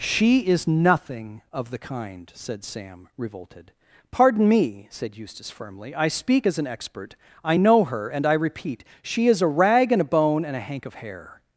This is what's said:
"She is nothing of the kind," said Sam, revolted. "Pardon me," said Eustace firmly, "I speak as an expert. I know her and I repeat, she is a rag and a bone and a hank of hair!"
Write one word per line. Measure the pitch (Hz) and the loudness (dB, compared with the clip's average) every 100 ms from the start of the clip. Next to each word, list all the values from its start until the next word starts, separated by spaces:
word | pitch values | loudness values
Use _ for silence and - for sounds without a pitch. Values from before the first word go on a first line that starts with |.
"She | - - 220 262 185 | -4 2 4 4 2
is | 175 - | 0 2
nothing | 160 175 175 - 120 110 107 _ | 2 4 2 -2 -14 -12 -16 _
of | 143 117 | -10 -8
the | 123 | -10
kind," | - 127 104 92 87 | -10 -10 -10 -12 -18
said | - - 104 | -16 -10 -10
Sam, | - 113 95 90 - - | -10 -14 -14 -18 -20 -10
revolted. | 113 101 87 87 - _ _ _ _ | -10 -10 -18 -20 -20 _ _ _ _
"Pardon | - 262 214 214 | 4 4 6 4
me," | 226 135 101 101 | 4 2 -4 -20
said | - 110 | -10 -10
Eustace | 104 107 - 113 | -10 -18 -16 -18
firmly, | - 107 95 113 | -16 -16 -14 -14
"I | 147 156 | -4 -2
speak | - - 262 202 | -2 0 2 2
as | 160 | -2
an | 143 | -6
expert. | 117 - - 98 - _ _ | -8 -12 -14 -16 -18 _ _
I | 160 170 | 0 4
know | 202 226 | 6 6
her | 147 117 107 | 4 -4 -6
and | 143 | -2
I | 147 | 0
repeat, | 156 160 - 160 120 - - | 0 -2 -4 -10 -10 -14 -20
she | - - 240 | -8 0 2
is | 196 | 4
a | 170 | 2
rag | 147 190 240 254 | 4 4 4 4
and | 226 | 2
a | |
bone | 151 160 156 151 160 | 2 2 2 0 -2
and | 131 | -8
a | |
hank | 107 139 131 | -8 -10 -12
of | |
hair!" | - 113 92 80 - _ | -14 -14 -14 -16 -20 _